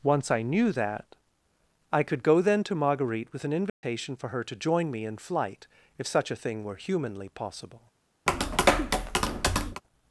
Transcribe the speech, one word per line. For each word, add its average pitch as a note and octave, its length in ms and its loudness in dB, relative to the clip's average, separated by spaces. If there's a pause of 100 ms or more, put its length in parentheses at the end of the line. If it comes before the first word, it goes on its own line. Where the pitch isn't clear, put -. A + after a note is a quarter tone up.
Once C#3+ 280 4
I A#2 100 4
knew F#3 300 2
that, G#2+ 440 -4 (760)
I D3+ 80 4
could C#3 220 -2
go D#3+ 180 8
then G#3 220 4
to G3 120 -2
Marguerite C#3 560 0
with C#3 120 -10
an C#3+ 100 -2
invitation C#3+ 640 -4
for A#2+ 140 -8
her A#2 140 -4
to - 120 -10
join E3 340 0
me A2 140 -6
in A2 140 -6
flight C3 500 -4 (300)
if C3+ 100 -8
such - 240 0
a A#2 40 -4
thing A2 300 -6
were G2+ 120 -8
humanly A2 540 -4
possible. G#2+ 520 -12 (2250)